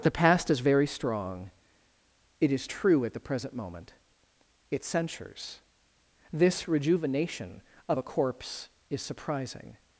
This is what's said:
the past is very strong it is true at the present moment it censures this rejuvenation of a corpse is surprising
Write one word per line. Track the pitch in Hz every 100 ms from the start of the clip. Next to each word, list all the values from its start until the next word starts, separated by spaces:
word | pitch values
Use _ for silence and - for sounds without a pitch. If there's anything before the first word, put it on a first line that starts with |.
the | 160
past | - 165 175 -
is | 139
very | 131 139 147
strong | - 135 110 95 92 95 _ _ _ _ _ _ _ _ _
it | 147
is | 135 -
true | - 202 156
at | 117
the | -
present | - 131 135
moment | 123 95 85 - - _ _ _ _ _ _ _
it | 139 -
censures | 170 165 - - - - - _ _ _ _ _ _ _
this | 156 180 180 -
rejuvenation | 156 143 180 156 135 170 - 92 95 - - -
of | 151
a |
corpse | - - 131 - - - - _ _
is | 135
surprising | - 147 - 139 131 - 117 117 _